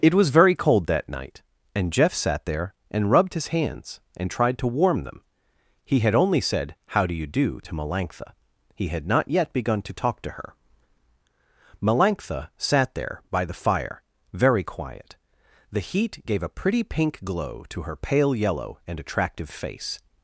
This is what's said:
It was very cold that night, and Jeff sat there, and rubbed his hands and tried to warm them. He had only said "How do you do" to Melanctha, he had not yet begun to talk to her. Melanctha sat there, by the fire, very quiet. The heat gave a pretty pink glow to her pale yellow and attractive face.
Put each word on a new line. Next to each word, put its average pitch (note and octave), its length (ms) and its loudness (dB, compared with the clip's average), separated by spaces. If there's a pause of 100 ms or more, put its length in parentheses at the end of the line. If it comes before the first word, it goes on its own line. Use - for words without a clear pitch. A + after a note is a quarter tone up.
It D#3+ 140 6
was F#3 160 4
very F3 240 8
cold G#2+ 320 2
that D#2 200 0
night, C2+ 360 -10 (320)
and F2+ 180 0
Jeff D#3 180 4
sat - 360 -4
there, E2 260 -4 (160)
and G#2 220 0
rubbed F3+ 240 4
his D#3+ 120 -6
hands - 540 -4 (160)
and F#2 120 -4
tried B2 280 0
to B2 180 -2
warm D3+ 280 2
them. - 180 -12 (640)
He C3+ 140 2
had G#2+ 160 4
only E3 260 4
said D2 340 -4 (120)
"How G2+ 180 2
do F2 80 -2
you D#2+ 140 -4
do" D2+ 360 -2
to - 120 -8
Melanctha, E2 560 -4 (440)
he F#2+ 120 -2
had D#2 180 -4
not A#2 220 0
yet D#3+ 240 0
begun A2 300 -2
to - 120 -12
talk - 280 -4
to - 180 -10
her. - 160 -16 (1300)
Melanctha A2+ 760 0
sat - 400 0
there, - 340 -8
by F#2 140 0
the D#2 180 -8
fire, F2 400 -2 (300)
very A2 320 4
quiet. - 540 -12 (520)
The G2 160 -4
heat - 400 -2
gave G2 180 0
a - 120 -8
pretty A3+ 280 0
pink - 420 -2
glow C#2+ 420 -6
to - 140 -8
her D#2 260 -8
pale C#3 260 2
yellow E2+ 540 -2
and D#2+ 140 -8
attractive E2+ 480 -4
face. - 500 -10 (240)